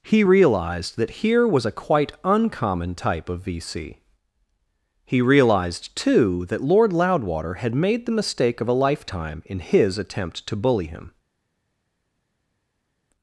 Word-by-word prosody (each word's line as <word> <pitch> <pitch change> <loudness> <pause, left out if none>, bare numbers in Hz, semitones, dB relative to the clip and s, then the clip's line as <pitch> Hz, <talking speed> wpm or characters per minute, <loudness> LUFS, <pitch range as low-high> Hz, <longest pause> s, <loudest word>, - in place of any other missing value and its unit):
He 215 -1 +3
realized 95 - +3
that 115 - -5
here 235 +2 +3
was 135 - +1
a 105 - -5
quite 150 -3 0
uncommon 115 - -1
type 85 -1 -5
of 90 0 -7
V 90 -3 -8
C 80 - -10 1.1
He 130 - 0
realized, 110 -10 +3
too, 90 - +1
that 90 - -5
Lord 200 +6 +4
Loudwater 95 - -1
had 120 +2 -4
made 215 - 0
the 230 -2 -2
mistake 120 - -1
of 115 - -3
a 125 +1 +1
lifetime 85 - -3
in 95 -1 -9
his 80 - +2
attempt - - -8
to 110 - -6
bully 105 -3 0
him. 85 +3 -16
120 Hz, 140 wpm, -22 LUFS, -, 1.1 s, Lord